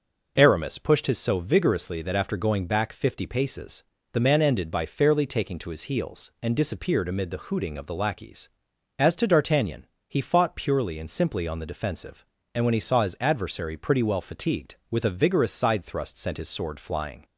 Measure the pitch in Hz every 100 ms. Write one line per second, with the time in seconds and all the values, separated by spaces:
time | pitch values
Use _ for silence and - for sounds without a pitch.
0 | _ _ _ - 139 90 76 - - 151
1 | - 117 - 95 90 175 165 92 - 82
2 | 82 95 98 98 110 101 87 107 110 -
3 | 135 - - 123 139 - - - _ _
4 | _ 120 127 151 151 113 82 87 80 -
5 | 147 151 143 120 98 85 - 80 - 131
6 | 80 - - _ 117 117 151 110 - 139
7 | 85 95 90 87 - 196 85 73 71 85
8 | 104 - 110 - - _ _ _ _ -
9 | 143 - 220 165 - 151 98 60 - _
10 | _ 143 - 175 180 - - 139 104 78
11 | 80 - 175 98 82 82 80 87 107 82
12 | - - _ _ _ 120 120 113 - 127
13 | 101 - 131 143 90 - 82 80 - 135
14 | 110 95 - - 170 101 65 - _ 117
15 | 110 92 170 180 113 - 117 107 - 82
16 | 73 - - 80 82 - 82 76 - 78
17 | 76 60 _